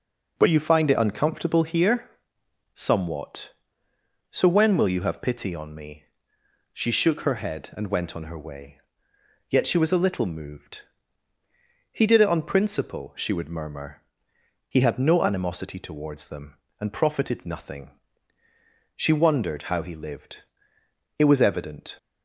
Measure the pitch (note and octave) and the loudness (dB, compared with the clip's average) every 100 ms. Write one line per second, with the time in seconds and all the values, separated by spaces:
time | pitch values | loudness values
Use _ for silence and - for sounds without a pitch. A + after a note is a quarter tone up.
0 | _ _ _ _ G#3 D#3 - D#3+ D3+ C3 | _ _ _ _ 4 4 4 2 4 2
1 | A2 - D#3 - E3+ E3 D#3+ E3 F#3 A#3+ | 2 2 -2 0 0 0 2 0 2 0
2 | - _ _ _ _ _ _ - - G#2+ | -4 _ _ _ _ _ _ -4 0 2
3 | F2 D2+ - - - _ _ _ _ _ | 0 -6 -8 -10 -12 _ _ _ _ _
4 | _ _ _ - F3+ F#3 G#3+ F3+ G#2 F2+ | _ _ _ 2 4 4 4 4 2 2
5 | F#2 - - A#2+ G2 E2 D#2 D2+ D2+ D2 | -2 -2 -4 -2 -4 -6 -10 -12 -14 -16
6 | _ _ _ _ _ _ _ - A#2+ A2+ | _ _ _ _ _ _ _ -6 -2 2
7 | E3 D#3 D3 A#2 G2 D#2 - - G2+ F#2 | 2 2 -2 -2 -6 -8 -10 -8 -2 -2
8 | E2+ E2 D#2+ D#2+ D2+ C#2 C#2 _ _ _ | -2 -8 -10 -10 -10 -14 -16 _ _ _
9 | _ _ _ _ _ C3+ - F3 D#3+ F3+ | _ _ _ _ _ 0 2 2 2 2
10 | F#3 - G#2 D#2+ D2+ D2 _ - _ _ | 0 0 -4 -4 -10 -14 _ -18 _ _
11 | _ _ _ _ _ _ _ _ _ - | _ _ _ _ _ _ _ _ _ 0
12 | G#3+ A3+ G#3 E3 D3+ G3 G#3 - - D#2+ | 4 6 6 2 2 0 2 0 0 -8
13 | C#2 - - F2+ D#2+ E2 D#2 D2 C#2+ - | -10 -8 -2 -2 -2 -6 -6 -8 -12 -14
14 | _ _ _ _ _ _ _ C3+ B2+ A2+ | _ _ _ _ _ _ _ 2 2 2
15 | C#3 E3+ - G2 F#2 E2+ - F#2 - D2+ | 2 2 2 0 -4 -4 -8 -10 -10 -10
16 | D#2 D2+ - D2 D2 _ _ _ G#2+ - | -10 -10 -12 -12 -14 _ _ _ -8 0
17 | D3+ C#3+ C3+ - - E2 - C#2+ C#2 _ | -2 0 -4 -6 -6 -10 -10 -14 -14 _
18 | _ _ _ _ _ _ _ _ _ - | _ _ _ _ _ _ _ _ _ -4
19 | - D3+ D#3+ D3 F2+ D2+ - F2 E2+ D#2+ | 0 4 4 2 -2 -6 -4 -4 -4 -8
20 | D2+ D2 _ - _ _ _ _ _ _ | -10 -12 _ -18 _ _ _ _ _ _
21 | _ - D3 C#3+ A2 F2+ D#2+ D2+ - - | _ 2 4 6 4 2 -8 -10 -12 -12
22 | _ _ | _ _